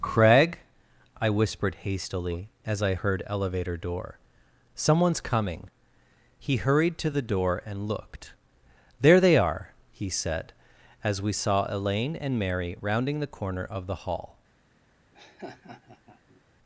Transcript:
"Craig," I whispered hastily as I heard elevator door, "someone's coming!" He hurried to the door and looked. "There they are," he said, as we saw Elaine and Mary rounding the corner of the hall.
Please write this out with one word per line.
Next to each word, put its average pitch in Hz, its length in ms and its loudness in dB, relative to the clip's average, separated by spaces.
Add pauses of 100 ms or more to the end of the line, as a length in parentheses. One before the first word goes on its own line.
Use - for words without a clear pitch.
"Craig," 120 580 6 (600)
I 113 100 0
whispered 104 460 0
hastily 92 760 -6 (160)
as 104 160 -4
I 95 140 0
heard 95 340 -2
elevator 90 500 -4
door, 87 420 -8 (560)
"someone's 170 460 2
coming!" 95 500 -4 (680)
He 135 180 -2
hurried 151 420 0
to 156 120 -2
the 143 120 -2
door 92 440 0
and 101 220 -8
looked. - 460 -10 (640)
"There 175 200 8
they 170 160 6
are," 85 340 2 (220)
he 98 180 -8
said, - 440 -6 (500)
as 101 160 0
we 101 120 -2
saw 98 360 0
Elaine 104 480 -2
and 135 220 -2
Mary 90 420 -2
rounding 127 400 -2
the 147 60 -2
corner 92 380 -6
of 95 220 -8
the 92 100 -4
hall. - 420 -8 (2250)